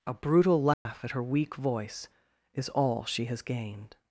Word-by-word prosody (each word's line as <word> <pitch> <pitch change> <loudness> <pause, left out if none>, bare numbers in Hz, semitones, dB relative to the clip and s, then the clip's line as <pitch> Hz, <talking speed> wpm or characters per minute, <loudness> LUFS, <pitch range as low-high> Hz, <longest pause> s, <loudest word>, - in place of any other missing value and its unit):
A 125 - -4
brutal 165 - +5
laugh 135 -6 0
at 120 - -5
her 130 - -3
weak 140 +5 -1
voice 120 -5 -4 0.5
is 135 - -4
all 130 -4 +1
she 115 - -2
has 120 0 -6
gained. 110 -4 -8
125 Hz, 175 wpm, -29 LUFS, 115-140 Hz, 0.5 s, brutal